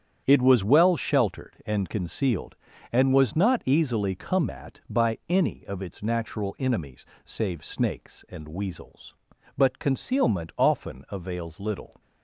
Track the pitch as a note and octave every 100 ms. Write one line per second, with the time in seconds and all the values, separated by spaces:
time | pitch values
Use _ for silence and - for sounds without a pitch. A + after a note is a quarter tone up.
0 | _ _ - C#3 B2+ B2 G2 D3 F#3 E3+
1 | - C#3 G#2 - - _ - G#2 F#2 G#2+
2 | F2 - C3+ F#2 A#1+ _ _ - - A#2+
3 | C3+ C3+ B2+ D3+ G#3+ B3+ - D3+ C#3+ A2+
4 | G2 F#2+ - F#3+ A2+ C2 - - - A2+
5 | A#2 A2+ - F#3 D3 C2 - G2 F#2 -
6 | G#2+ A#2 A2+ - G2+ - C3 A2 C#2+ B1+
7 | - - - - G#2 E2+ - - A#2 D2
8 | - - - F2 D2+ E2 G2 E2 C2 -
9 | - _ _ _ - - C3 _ D3 B2+
10 | - C4+ G3 F#2 E2+ - C3+ D3 F2+ C2
11 | - G2 F2 F2+ E2+ E2 G#2 F2 - -
12 | _ _